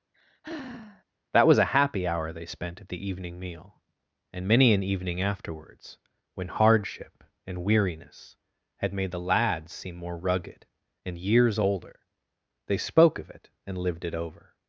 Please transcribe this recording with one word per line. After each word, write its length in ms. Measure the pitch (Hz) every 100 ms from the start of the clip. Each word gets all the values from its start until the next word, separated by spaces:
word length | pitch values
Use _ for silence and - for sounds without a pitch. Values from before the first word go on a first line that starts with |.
| _ _ _ _ - 320 262 226 214 196 _ _ _
That 140 | 117 123
was 120 | 120
a 180 | 104 139
happy 320 | 143 98 90
hour 240 | 85 80
they 140 | 82 82
spent 340 | - 87 85
at 80 | 90
the 200 | 90 98
evening 300 | 92 90 87
meal, 420 | 92 82 92 _ _ _ _ _ _
and 160 | 90 92
many 240 | 120 127
an 100 | 101
evening 400 | 95 95 92 87
afterwards, 760 | 98 98 - 80 73 - - - _ _ _
when 140 | - 90
hardship 760 | - 110 113 101 - - _ - _ -
and 180 | 90
weariness 720 | 90 110 95 78 71 - - _ _ _ _ _
had 140 | 98
made 200 | 98 95
the 80 | 87
lads 520 | 90 98 113 82 80
seem 220 | - 92
more 240 | 87 87 87
rugged 480 | 90 92 85 - _ _ _ _ 92
and 120 | 87
years 380 | 92 117 120 107
older, 440 | 98 98 - - _ _ _ _ _ _ -
they 120 | 98
spoke 420 | - - 165 -
of 100 | 78
it 200 | - _ _
and 140 | - 92
lived 260 | 90 85
it 100 | 85
over. 420 | 82 82 87 - _